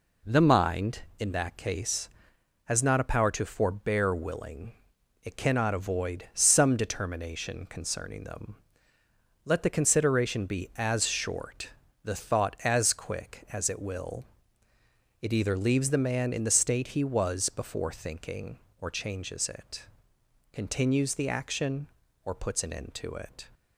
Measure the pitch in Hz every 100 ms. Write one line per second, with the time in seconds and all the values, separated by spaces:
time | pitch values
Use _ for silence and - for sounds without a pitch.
0 | _ _ 101 131 160 113 85 87 104 -
1 | - - 104 90 87 - 104 92 107 -
2 | - - - _ _ _ - 117 135 131
3 | 127 123 107 - 104 - 101 101 - 104
4 | 98 87 82 82 - 85 104 - _ _
5 | _ _ 104 - 135 127 110 98 98 90
6 | 90 90 - - - - 139 120 110 -
7 | 92 85 82 80 - 85 92 - 85 -
8 | - - - - - 104 _ _ _ _
9 | _ _ _ _ - 170 175 - 147 156
10 | 147 131 123 117 95 95 90 - 110 113
11 | - - - 90 - - - - _ _
12 | 110 95 - 110 98 - 120 120 107 -
13 | - 92 - - - 104 95 95 98 90
14 | 90 - - _ _ _ _ _ _ _
15 | _ _ 110 113 101 92 107 127 135 143
16 | 127 123 123 113 110 - - 123 127 147
17 | 139 117 90 92 - - - 104 82 -
18 | 82 85 - 95 98 120 _ _ 90 -
19 | 110 95 92 - - - - - - -
20 | _ _ _ _ _ - 95 - 131 139
21 | 135 - 135 123 - - 143 135 147 _
22 | _ _ - 92 - - 80 82 - -
23 | - - - - - _ _